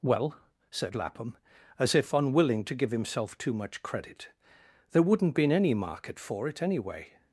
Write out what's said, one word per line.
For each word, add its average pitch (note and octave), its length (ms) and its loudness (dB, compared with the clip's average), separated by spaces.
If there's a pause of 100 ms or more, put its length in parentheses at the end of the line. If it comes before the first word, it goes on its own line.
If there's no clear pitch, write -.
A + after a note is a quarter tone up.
Well," B2+ 360 2 (320)
said - 280 -6
Lapham, A2 420 -6 (400)
as C3 180 2
if - 180 4
unwilling C#3 520 2
to - 100 -6
give B2+ 160 0
himself A2+ 460 -4
too - 160 -4
much G#2 300 -8
credit, - 460 -10 (640)
"there E3 120 6
wouldn't F#3 320 2
been D3 160 4
any F3 220 4
market F#2 460 -6
for A2 280 -6
it, D#3 160 -6
anyway. G2 560 -6 (140)